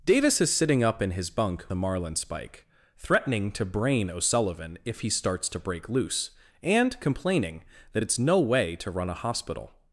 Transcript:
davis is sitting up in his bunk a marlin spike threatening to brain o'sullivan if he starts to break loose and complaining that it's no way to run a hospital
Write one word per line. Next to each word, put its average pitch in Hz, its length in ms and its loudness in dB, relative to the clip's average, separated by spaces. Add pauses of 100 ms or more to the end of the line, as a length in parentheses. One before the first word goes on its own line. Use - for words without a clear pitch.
davis 269 380 4
is 160 100 2
sitting 135 320 4
up 113 160 2
in 95 120 0
his 87 180 -4
bunk 95 400 -2
a 92 60 -2
marlin 92 400 -2
spike - 500 -8 (320)
threatening 110 540 0
to - 120 -4
brain 104 460 0
o'sullivan 87 760 -2
if - 180 -8
he 113 80 -2
starts - 400 -2
to - 100 -6
break 87 280 -6
loose 110 440 -2 (280)
and 240 400 2
complaining 127 640 0 (280)
that 110 120 0
it's - 160 -2
no 160 220 4
way 110 380 2
to - 120 -8
run 90 200 -2
a 85 40 -4
hospital - 600 -6 (180)